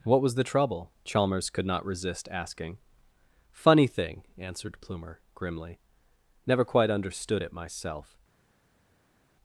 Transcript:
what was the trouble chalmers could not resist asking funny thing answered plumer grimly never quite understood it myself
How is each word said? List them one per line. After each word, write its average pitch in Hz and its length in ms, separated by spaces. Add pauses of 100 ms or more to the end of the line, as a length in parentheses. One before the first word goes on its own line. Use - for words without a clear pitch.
what 127 200
was 131 100
the 127 100
trouble 113 480 (120)
chalmers 95 460
could 95 160
not 90 200
resist 92 440
asking 87 480 (760)
funny 156 360
thing 82 360 (140)
answered 90 440
plumer 82 420 (120)
grimly 85 460 (680)
never 127 180
quite 113 280
understood 98 520
it 85 120
myself 85 640 (1300)